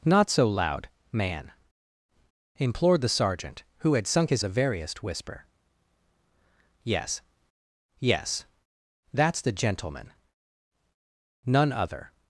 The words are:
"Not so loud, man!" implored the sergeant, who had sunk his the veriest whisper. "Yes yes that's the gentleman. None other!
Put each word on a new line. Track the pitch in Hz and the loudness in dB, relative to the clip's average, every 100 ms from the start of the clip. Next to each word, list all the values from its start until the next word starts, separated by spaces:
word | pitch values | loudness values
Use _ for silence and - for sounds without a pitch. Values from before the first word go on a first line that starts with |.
"Not | 160 196 208 | 6 4 4
so | - 117 | 4 2
loud, | 98 85 69 - _ _ | 2 -2 -4 -8 _ _
man!" | 113 92 80 - - _ _ _ _ _ _ _ _ _ - | -2 -2 -4 -12 -20 _ _ _ _ _ _ _ _ _ -4
implored | 131 - 175 175 | -2 2 4 4
the | 123 | 2
sergeant, | - 104 90 73 - _ _ | 0 0 -2 -8 -14 _ _
who | 156 | 0
had | 135 98 | 0 2
sunk | 170 165 | 0 2
his | 131 | 0
the | 101 | 0
veriest | 101 135 92 78 - | 0 0 -2 -8 -8
whisper. | 104 80 - - _ _ _ _ _ _ _ _ _ _ _ _ _ _ | -8 -8 -10 -16 _ _ _ _ _ _ _ _ _ _ _ _ _ _
"Yes | 120 92 - - _ _ _ _ _ _ _ _ | -4 -4 -2 -10 _ _ _ _ _ _ _ _
yes | 127 92 - - - _ _ _ _ _ _ | 0 0 -2 -8 -10 _ _ _ _ _ _
that's | 127 156 - | 2 2 2
the | 139 | -4
gentleman. | 101 113 98 82 69 - _ _ _ _ _ _ _ _ _ _ _ _ _ | 0 -2 -2 -6 -10 -16 _ _ _ _ _ _ _ _ _ _ _ _ _
None | 123 135 147 | 0 2 2
other! | 123 87 67 - _ | 0 -4 -4 -14 _